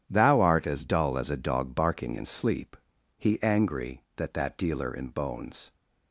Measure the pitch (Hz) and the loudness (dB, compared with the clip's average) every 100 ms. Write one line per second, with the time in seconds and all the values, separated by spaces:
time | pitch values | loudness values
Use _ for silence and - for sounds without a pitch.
0 | _ 101 123 139 90 82 80 69 65 87 | _ 4 6 6 6 4 2 -4 0 0
1 | 73 65 62 71 69 65 67 64 82 - | 2 0 -2 -4 -2 -2 -2 0 0 0
2 | 60 57 52 - - 80 - - _ _ | -6 -6 -8 -2 -2 -2 -6 -18 _ _
3 | _ _ 107 107 110 104 98 69 62 67 | _ _ 0 2 2 2 2 0 -6 -10
4 | _ - 82 80 69 - 87 69 65 64 | _ -6 -4 -2 -4 -2 -2 0 -4 -6
5 | 65 69 71 58 62 - - _ _ _ | -6 -4 -4 -6 -10 -12 -16 _ _ _
6 | _ | _